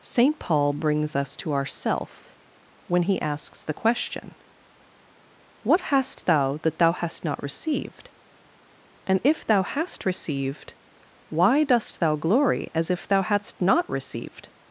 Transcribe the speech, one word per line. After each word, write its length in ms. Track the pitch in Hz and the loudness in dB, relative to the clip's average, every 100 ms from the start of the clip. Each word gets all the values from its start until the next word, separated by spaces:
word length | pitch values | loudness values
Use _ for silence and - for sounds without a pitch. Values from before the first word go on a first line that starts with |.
Saint 360 | - - 262 302 | -2 4 4 2
Paul 340 | - 151 143 | 0 2 2
brings 420 | 147 151 151 151 | 2 2 2 0
us 200 | 139 139 - | -2 -4 -6
to 160 | 160 | -2
ourself 800 | 143 135 - 233 175 - - - - _ _ _ _ - | -2 -2 -4 -2 -2 -4 -12 -20 -20 _ _ _ _ -2
when 160 | 180 | 0
he 180 | 170 190 | 2 0
asks 420 | 151 147 - - | -2 -4 -8 -12
the 100 | - | -8
question:" 600 | 151 220 240 - - - - - _ _ _ _ _ _ _ _ _ _ _ | -2 0 0 -6 -8 -12 -20 -20 _ _ _ _ _ _ _ _ _ _ _
What 280 | - 330 - | 2 2 4
hast 320 | 269 262 - | 0 0 -4
thou 320 | - 156 135 147 | 0 2 2 0
that 160 | - - | -2 2
thou 120 | 170 | 2
hast 320 | - 165 - | 2 -6 -4
not 180 | 165 - | -6 -4
received? 680 | 143 - 320 277 - - - - _ _ _ _ _ _ _ _ | -6 -6 -4 -4 -4 -14 -20 -20 _ _ _ _ _ _ _ _
And 160 | - 190 | -2 2
if 220 | 285 311 | 2 0
thou 160 | - 202 | 2 0
hast 420 | 185 277 - - | 2 -4 -6 -4
received, 720 | 190 180 - 139 135 139 - - _ _ - - _ | -4 -4 -4 -4 -4 -6 -16 -20 _ _ -20 -20 _
why 340 | 156 190 277 | 2 2 4
dost 360 | 302 240 - - | 4 2 0 -2
thou 160 | 160 | 0
glory 560 | 151 160 240 262 127 - | 2 2 2 2 0 -2
as 160 | 160 165 | -4 -2
if 180 | 180 - | -2 0
thou 140 | 196 | 0
hadst 400 | 190 208 - - | 2 -2 -2 -2
not 260 | 185 269 - | 2 2 0
received 640 | 135 - 117 - - - _ _ | -6 -6 -10 -10 -14 -20 _ _